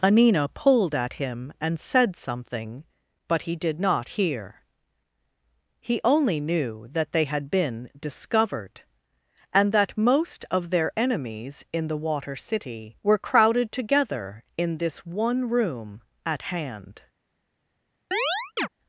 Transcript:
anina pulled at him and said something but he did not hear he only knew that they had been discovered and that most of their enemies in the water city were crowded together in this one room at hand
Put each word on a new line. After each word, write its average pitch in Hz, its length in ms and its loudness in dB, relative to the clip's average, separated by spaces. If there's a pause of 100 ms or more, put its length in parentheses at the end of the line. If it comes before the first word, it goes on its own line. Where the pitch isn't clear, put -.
anina 202 440 6
pulled 214 480 4
at 123 180 -2
him 127 480 -6
and 165 180 -2
said 175 360 2
something 120 720 -8 (420)
but 160 160 0
he 170 120 -4
did 156 240 -2
not 170 300 0
hear 143 540 -4 (1160)
he - 240 -2
only 254 360 4
knew 139 520 -2
that 156 200 -2
they 160 140 2
had 143 260 -4
been 127 380 0 (100)
discovered 151 840 -2 (720)
and 202 180 4
that 202 260 2
most 254 520 2
of 175 220 -2
their 165 260 2
enemies 139 760 -4
in 160 160 -2
the 151 100 -2
water 151 380 -4
city 113 680 -6
were 208 160 4
crowded 226 520 4
together 135 720 -2 (140)
in 170 220 -2
this 165 260 -4
one 233 440 -2
room 131 520 -2 (240)
at 156 180 -2
hand 127 600 -8 (1900)